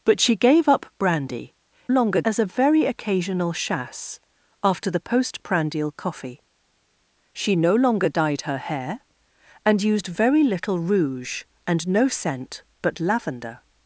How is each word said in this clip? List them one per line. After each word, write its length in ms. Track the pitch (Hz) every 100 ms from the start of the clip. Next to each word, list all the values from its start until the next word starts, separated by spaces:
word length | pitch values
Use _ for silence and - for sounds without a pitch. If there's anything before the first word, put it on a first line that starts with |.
But 160 | - 214
she 160 | -
gave 320 | 226 247 320 302
up 180 | 269 - _
brandy 580 | 190 160 135 123 123 _ _ _ -
longer 340 | 262 226 170
as 140 | 220 214
a 80 | 208
very 380 | - 277 311
occasional 680 | - - - 190 175 185 170
chasse 680 | 165 - 160 123 - - - _ _ _ _
after 260 | 196 180 196
the 120 | 165
postprandial 880 | - 247 247 - - 180 156 156 151
coffee. 500 | - 185 - 127 123 _ _ _ _ _ _ _ _ _
She 240 | - - 180
no 180 | 170
longer 340 | 220 262 214 175
dyed 340 | 170 156 147
her 160 | - 139
hair 420 | - 147 131 226 _ _ _ _ _ -
and 180 | 214 214
used 240 | 214 214 196
very 380 | 170 233 302
little 340 | 285 185 - 180
rouge 640 | 170 202 147 131 123 - - _ -
and 200 | 170 170
no 180 | 196 262
scent 560 | - 170 131 131 - _ _
but 200 | 175 170
lavender. 600 | 170 233 - 123 120 120 _ _